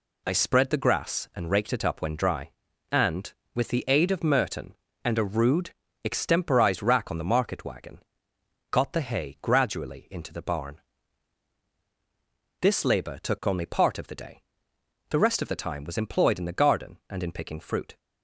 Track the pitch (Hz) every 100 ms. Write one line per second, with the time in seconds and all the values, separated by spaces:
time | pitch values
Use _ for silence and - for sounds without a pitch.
0 | _ _ - 95 - 131 131 143 131 87
1 | - - - - 85 98 104 - 90 -
2 | 78 78 92 76 71 _ _ _ _ 143
3 | 104 82 - _ _ 123 117 123 - 139
4 | 175 190 160 139 - - - - _ _
5 | 123 113 101 110 117 160 180 _ _ _
6 | 107 - - 170 170 127 107 95 104 123
7 | - 82 82 123 120 - - 62 - 57
8 | _ _ _ _ _ _ _ - 135 165
9 | 131 110 73 - - 127 123 87 69 67
10 | _ 90 78 85 - 82 71 73 _ _
11 | _ _ _ _ _ _ _ _ _ _
12 | _ _ _ _ _ _ 190 - 135 104
13 | 78 69 - 104 - 92 85 - 170 -
14 | - 76 - - _ _ _ _ _ _
15 | _ 151 220 - - 87 87 73 73 95
16 | 107 - 147 92 87 87 143 101 50 -
17 | _ 98 87 - 82 78 - 104 - -
18 | _ _